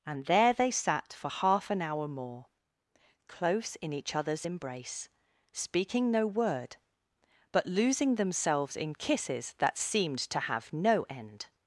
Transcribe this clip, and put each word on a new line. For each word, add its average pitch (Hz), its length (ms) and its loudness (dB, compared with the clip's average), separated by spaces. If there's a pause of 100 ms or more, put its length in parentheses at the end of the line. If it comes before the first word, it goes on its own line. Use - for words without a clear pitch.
And 143 200 -6
there 220 280 6
they 254 180 2
sat - 420 -2
for - 160 -8
half 190 420 2
an 196 120 0
hour 151 260 -2
more, 127 380 -8 (800)
close 190 480 -2
in 156 160 -6
each - 240 -6
other's 151 300 -2
embrace, 135 640 -8 (440)
speaking 240 580 0
no 220 160 4
word, 196 500 -2 (760)
but - 140 4
losing 247 480 2
themselves 175 640 0
in 156 180 -4
kisses - 640 -2
that - 200 0
seemed 165 420 0
to - 200 -2
have - 320 -4
no 185 380 2
end. 107 380 -14 (180)